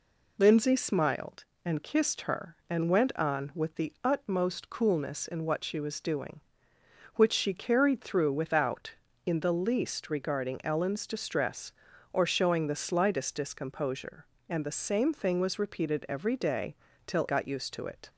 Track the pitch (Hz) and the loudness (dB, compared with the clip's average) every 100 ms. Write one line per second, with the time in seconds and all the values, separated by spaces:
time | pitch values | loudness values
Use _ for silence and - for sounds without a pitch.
0 | _ _ _ - 202 226 254 262 - 185 | _ _ _ 6 8 8 6 2 2 2
1 | 151 127 - - - _ 175 156 - 311 | 2 0 -6 -12 -20 _ -2 -2 0 0
2 | 302 - - - 170 - _ 170 170 185 | 0 -4 -4 -4 -6 -18 _ -2 4 4
3 | 254 - 151 139 143 160 160 - 160 _ | 4 0 -2 -2 -6 -4 -4 -2 -6 _
4 | - 277 - 185 180 180 - - 220 170 | -2 -2 0 0 0 -2 -12 0 2 2
5 | 135 147 - 170 160 156 - 156 147 - | 0 -6 -6 -4 -2 -2 -4 -4 -6 -4
6 | 170 147 127 151 _ _ _ _ _ - | -4 -4 -6 -14 _ _ _ _ _ -20
7 | - - 220 - - 180 - 240 285 269 | -10 4 4 4 -2 -4 0 4 4 2
8 | - 185 151 139 160 160 127 - - - | 0 2 2 2 2 2 2 -2 -10 -18
9 | _ _ - 165 180 170 190 247 - - | _ _ -2 0 2 0 0 0 -2 -6
10 | - 151 160 139 127 131 - 156 185 208 | -4 -4 -2 -2 -2 -4 -2 0 0 -2
11 | - 220 - 156 117 - - _ - - | -6 -8 -4 -2 -2 -4 -16 _ -20 -20
12 | _ - 170 - 185 170 151 143 - 175 | _ 0 0 2 2 2 0 -4 -2 2
13 | 202 165 - - 139 - 131 - 143 135 | 2 0 -4 -6 -6 -6 -10 -4 -4 -4
14 | - - - _ - 165 147 - - 208 | -10 -16 -20 _ -6 -4 -4 -6 -2 0
15 | 285 302 190 180 185 - 202 - 156 151 | 0 0 0 0 0 -2 -4 -2 -2 -2
16 | - 143 202 254 165 120 95 - _ _ | -4 -4 -2 -2 -2 -2 -4 -10 _ _
17 | - 170 - 139 - 139 - - 92 - | -4 -2 0 -2 -2 -6 -6 -8 -8 -10
18 | - | -20